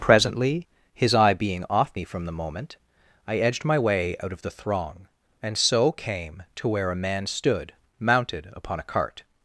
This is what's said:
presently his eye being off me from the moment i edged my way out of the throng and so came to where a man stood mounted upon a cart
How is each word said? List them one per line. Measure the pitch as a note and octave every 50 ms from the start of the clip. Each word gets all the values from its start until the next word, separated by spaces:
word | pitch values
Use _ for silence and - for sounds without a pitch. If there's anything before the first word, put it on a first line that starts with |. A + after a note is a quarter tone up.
presently | - - A2+ A2 - A#2+ A2 - B2+ C3+ D3 E3+ F3 _ _ _ _ _ _
his | - C3 A#2 A#2+
eye | A2+ G#2+ G#2 G2
being | F2 G#2+ G2+ F#2 F2+ F2+ -
off | G2+ G#2+ D3 - -
me | F#2+ F2
from | - - F#2 E2+
the | E2+
moment | E2 D#2+ E2 D#2+ D2+ G2 C#3 - - _ _ _ _ _ _ _ _ _ _
i | - A2
edged | G2+ A2 A#2+ B2 - -
my | D3+ D#3 D3+
way | A#2 G#2+ G2+ F#2 F2 F2 F2+ -
out | - F#2+
of | F2+ -
the | - E2+
throng | - - - G#2+ G#2 F#2 E2 D2+ E2 F2 F#2+ _ _ _ _ _ _ _
and | - G#2+ A2 -
so | - - B2+ A2+ B2 D#3
came | - - - A#2 G2+ F2+ E2+ D#2 D#2+ F#2+ F2+ _ _
to | - - A#2+
where | G#2+ G2+ F#2+ F#2
a | F2+
man | F2+ F#2 F#2+ G2 G2 G2
stood | F#2 - - - D3+ A2+ F2 - - - _ _ _ _ _
mounted | A2+ A#2 A#2+ B2+ A#2+ - - D#2+ D2+ F#2+ -
upon | - - - A2+ A2
a | -
cart | - - G2+ C#2+ A#1 _ - - _ _ _